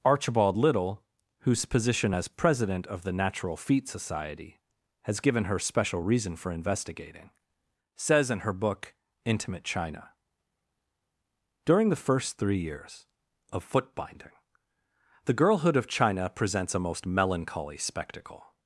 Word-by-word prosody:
Archibald 120 -8 +4
Little, 105 -7 +2 0.4
whose 125 -2 +2
position 120 -5 +2
as 90 -1 -1
president 110 - +1
of 95 -3 -9
the 95 - -4
Natural 95 -2 -2
feet 135 - +1
Society 75 +1 -8 0.4
has 105 0 -3
given 120 -6 +2
her - - -1
special 85 - 0
reason 100 -3 0
for 90 +2 -6
investigating, 80 -1 -6 0.6
says 150 -4 +4
in 115 -6 -2
her 110 -1 -2
book, 100 +1 -4 0.3
"Intimate 105 -5 -2
China": 85 -4 -5 1.5
"During 205 +8 +6
the 160 -7 0
first 130 -2 +1
three 100 -2 0
years 80 -3 -10 0.4
(of - - -5
foot - - -1
binding) - - -11 0.9
the - - +1
girlhood 175 -8 +5
of 125 - +2
China 95 -4 +2
presents 100 -4 -2
a - - +2
most 85 +1 -4
melancholy 90 -6 -1
spectacle. - - -7
100 Hz, 130 wpm, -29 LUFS, 90-125 Hz, 1.5 s, During